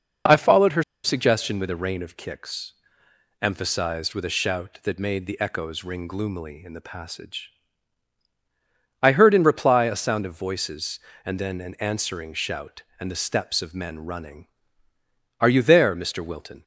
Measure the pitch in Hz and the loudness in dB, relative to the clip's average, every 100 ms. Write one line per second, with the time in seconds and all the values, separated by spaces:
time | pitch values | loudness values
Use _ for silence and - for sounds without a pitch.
0 | _ _ - 151 - 196 196 156 156 _ | _ _ 4 6 8 6 6 2 -4 _
1 | - 131 123 113 - 101 92 85 92 92 | -6 2 2 2 0 -4 -4 -4 -4 -4
2 | 87 - - 76 - - - _ _ _ | -8 -10 -12 -12 -10 -12 -12 _ _ _
3 | _ _ _ _ 104 92 92 - 85 82 | _ _ _ _ -4 -4 -4 -2 -2 -4
4 | 80 101 87 - 104 92 92 - - 90 | -6 -6 -6 -4 -2 -4 -8 -8 -6 -4
5 | 101 98 92 101 104 - 80 80 92 90 | -4 -4 -6 -6 -4 -4 -8 -8 -8 -8
6 | 87 95 104 90 78 73 85 82 - 92 | -8 -6 -6 -6 -10 -14 -16 -16 -14 -14
7 | 82 - 80 - - _ _ _ _ _ | -12 -14 -14 -16 -16 _ _ _ _ _
8 | _ _ _ _ _ _ _ _ _ _ | _ _ _ _ _ _ _ _ _ _
9 | 131 135 214 196 156 - 139 123 117 101 | 4 8 8 8 4 4 4 4 4 0
10 | - 107 95 85 95 95 - 76 - - | -2 -2 -4 -6 -6 -4 -6 -8 -10 -10
11 | - - - 95 98 92 90 - 107 107 | -18 -14 -8 -6 -4 -6 -10 -6 -4 -2
12 | - 87 80 78 - 78 78 - _ _ | -4 -6 -10 -8 -6 -8 -10 -20 _ _
13 | 95 90 - 113 - - 85 92 85 78 | -8 -6 -2 -2 -2 -6 -6 -8 -8 -8
14 | 80 87 78 73 - _ _ _ _ _ | -10 -10 -10 -18 -20 _ _ _ _ _
15 | _ _ _ _ 120 131 117 170 120 87 | _ _ _ _ 4 6 8 8 6 0
16 | 87 - 82 78 - 73 | -6 -6 -8 -10 -12 -20